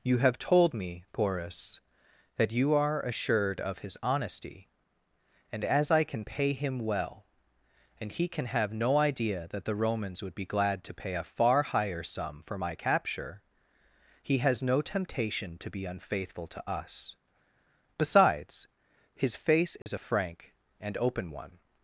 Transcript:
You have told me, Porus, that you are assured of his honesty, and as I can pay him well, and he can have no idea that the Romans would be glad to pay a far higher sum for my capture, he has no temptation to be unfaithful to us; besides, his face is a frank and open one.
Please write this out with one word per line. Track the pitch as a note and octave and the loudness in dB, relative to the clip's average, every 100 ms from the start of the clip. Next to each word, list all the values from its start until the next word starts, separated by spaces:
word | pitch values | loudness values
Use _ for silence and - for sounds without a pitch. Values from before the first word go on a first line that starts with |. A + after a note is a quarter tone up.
You | B2 B2 | 2 4
have | C3 - | 4 2
told | - F3+ F3 | 4 6 6
me, | A2+ F2+ F2 - | 2 -6 -8 -10
Porus, | - G2+ F#2 E2+ - - - _ _ _ _ _ - | -2 0 0 -4 -4 -4 -6 _ _ _ _ _ -2
that | A2 | 0
you | A2+ C#3 | 2 2
are | D3 D3 D3+ | 2 2 -2
assured | A#2+ - - A2 G2 F#2+ | -4 -4 0 2 2 -2
of | F#2+ F#2+ | -6 -6
his | G2 - | -8 -4
honesty, | A#2 C#3+ A2+ - - - - _ _ _ _ _ _ _ _ | -2 -2 -2 -4 -4 -14 -20 _ _ _ _ _ _ _ _
and | A2 | -4
as | G#2 C#3 D3+ | 2 2 4
I | D#3+ | 2
can | D#3 A2+ | 2 -4
pay | G#2 - C#3 | -6 -2 0
him | C3+ C#3 C3 | 0 -4 -2
well, | A2 G2+ E2+ - _ _ _ _ _ _ _ _ | 0 0 -2 -8 _ _ _ _ _ _ _ _
and | G#2+ | -8
he | - F3 | -2 -2
can | - | -2
have | B2 B2+ G#2+ | -2 0 0
no | A2 A#2 D3 | 0 2 4
idea | D3+ C3+ A2+ F#2 E2+ | 2 2 -2 -2 -4
that | G#2 | -6
the | - | -4
Romans | G#2 A2 A2+ G2 F2+ | 0 0 0 -2 -4
would | G2 | -4
be | F#2 | -6
glad | F#2+ G#2 G2+ F#2+ | -2 2 2 0
to | - | -8
pay | - G2 | -8 -4
a | F2 | -4
far | E2 - A#2+ C3+ | -6 2 4 4
higher | C#3+ A#2 G#2 E2+ | 2 0 0 -2
sum | E2+ - D#2+ D2 - | -4 -2 -4 -8 -10
for | G2+ | -4
my | F2 | -4
capture, | E2 B2+ D#3+ - - C2+ G2 _ _ _ _ _ _ _ _ | -2 0 0 0 -6 -8 -12 _ _ _ _ _ _ _ _
he | - C3+ | -2 2
has | C3+ B2+ | 2 2
no | B2+ C3 | 2 0
temptation | D3+ G3 F#3 - A2 - F#2 E2 | 0 -4 -4 -2 -2 -4 -8 -8
to | - | -8
be | F#2+ | -6
unfaithful | F#2+ F2+ - G2+ F#2 - E2 | -6 -8 -4 -4 -4 -8 -10
to | - - | -10 -6
us; | F2 - - - - _ _ _ _ _ _ _ - | -6 -4 -8 -8 -12 _ _ _ _ _ _ _ -2
besides, | D#3 G3+ E3+ D2+ - - - _ _ _ _ | 6 8 8 4 -6 -10 -10 _ _ _ _
his | - B2+ | -2 0
face | - - D#3+ E3+ - | 0 2 4 4 0
is | - | 0
a | G2 | -6
frank | - A2 F2+ E2+ - _ _ _ | 0 0 0 -8 -20 _ _ _
and | G#2 G2 | -6 0
open | B2 A#2 F2+ | 0 0 -6
one. | D2 E2 F2 _ _ | -8 -12 -18 _ _